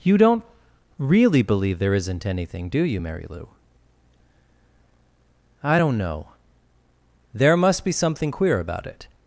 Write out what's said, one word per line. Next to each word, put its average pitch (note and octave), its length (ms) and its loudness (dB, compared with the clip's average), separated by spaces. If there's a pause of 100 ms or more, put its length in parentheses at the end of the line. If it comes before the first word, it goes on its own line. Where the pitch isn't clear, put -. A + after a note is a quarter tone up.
"You G3 160 4
don't A3+ 260 4 (540)
really E3 440 4
believe G2 380 0
there G2 140 0
isn't F2+ 320 -4
anything, F2+ 440 -6
do C3+ 120 -2
you, C#3 180 -2
Mary E2 300 -8
Lou?" - 180 -16 (2250)
"I D3+ 160 2
don't D3+ 220 2
know. E2 300 -6 (1040)
There C#3 220 4
must F3+ 280 0
be F#3 80 -2
something D#3 400 -2
queer D3 280 0
about F2 260 -8
it." - 220 -16 (180)